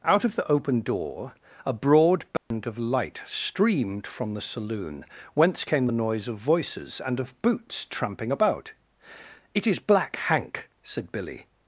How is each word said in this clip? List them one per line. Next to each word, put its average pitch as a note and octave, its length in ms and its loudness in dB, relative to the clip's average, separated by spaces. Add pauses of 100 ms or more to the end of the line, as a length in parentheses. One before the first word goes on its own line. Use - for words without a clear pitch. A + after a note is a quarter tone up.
Out F#3 200 4
of A#3 120 0
the - 160 -2
open C#3+ 300 2
door F2+ 540 -4 (300)
a - 80 -2
broad D#3 580 6
band - 340 -4
of A2+ 140 -4
light A#2 460 -2
streamed B2+ 840 0
from G#2+ 260 -6
the G#2 80 -4
saloon, G2+ 640 -6 (300)
whence E3+ 320 4
came C3 240 2
the A#2+ 80 2
noise A2+ 360 0
of A2+ 80 -6
voices A#2 640 -2
and B2+ 200 -2
of - 240 -8
boots - 420 0
tramping A2+ 460 -4
about. C#3 420 0 (800)
"It G#3+ 140 0
is E3 100 2
Black F#3+ 380 2
Hank," - 520 -2 (140)
said - 300 -8
Billy E2 340 -8 (220)